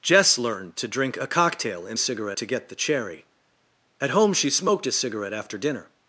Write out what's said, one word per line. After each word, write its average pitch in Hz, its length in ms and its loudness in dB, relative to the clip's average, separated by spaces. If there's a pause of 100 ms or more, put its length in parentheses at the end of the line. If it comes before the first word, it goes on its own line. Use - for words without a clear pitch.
Jess 185 380 6
learned 101 380 -4
to - 100 -6
drink 127 300 -2
a - 100 -6
cocktail 117 580 0
in 110 140 -6
cigarette 107 400 -4
to 101 140 -6
get 117 220 -4
the 123 60 -16
cherry. 110 520 -4 (760)
At 139 100 0
home 208 220 6
she 143 180 2
smoked 190 380 2
a 123 40 0
cigarette 104 400 -4
after 107 240 -8
dinner. 120 340 -4 (180)